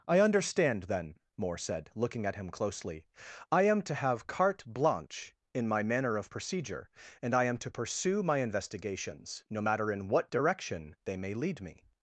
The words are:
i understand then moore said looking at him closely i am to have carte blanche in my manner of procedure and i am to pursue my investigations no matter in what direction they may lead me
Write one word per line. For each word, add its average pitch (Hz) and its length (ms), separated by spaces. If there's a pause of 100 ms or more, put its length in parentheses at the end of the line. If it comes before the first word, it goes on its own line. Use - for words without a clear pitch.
i 175 120
understand 185 640
then 90 300 (240)
moore 87 220
said 80 340
looking 113 320
at 98 100
him 98 140
closely 92 560 (460)
i 180 120
am 208 200
to 160 100
have 127 320
carte 190 400
blanche 113 680 (180)
in 120 140
my 107 160
manner 117 340
of 101 140
procedure 104 600 (320)
and 120 140
i 127 100
am 120 140
to - 120
pursue 185 520
my 151 160
investigations 101 1120
no 107 100
matter 107 300
in 98 160
what 143 240
direction 113 720
they 95 140
may 95 180
lead 143 260
me 80 240 (180)